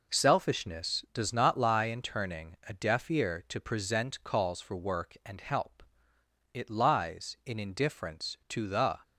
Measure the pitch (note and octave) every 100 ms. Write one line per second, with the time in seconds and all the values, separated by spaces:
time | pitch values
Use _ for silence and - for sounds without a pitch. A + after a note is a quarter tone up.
0 | _ - C3+ F#3 - - - E2 - -
1 | - - G#2 A#2 C#3 - A#2 A2 A2+ A#2
2 | - A2+ F#2+ E2 D#2+ E2+ - G#2 A2 A#2+
3 | - D#3+ G2+ E2+ - G2 - A2 G2 A2
4 | B2+ - - A#2 F2+ F2 - F#2+ F#2 F2
5 | E2 - - G2 - C3+ - - - _
6 | _ _ _ _ _ A#2+ - G#2+ C3 C#3
7 | E2+ F2 - - - A2 G2+ F#2+ D3 -
8 | E2+ D#2 - - _ - G#2 G2+ B2+ -
9 | -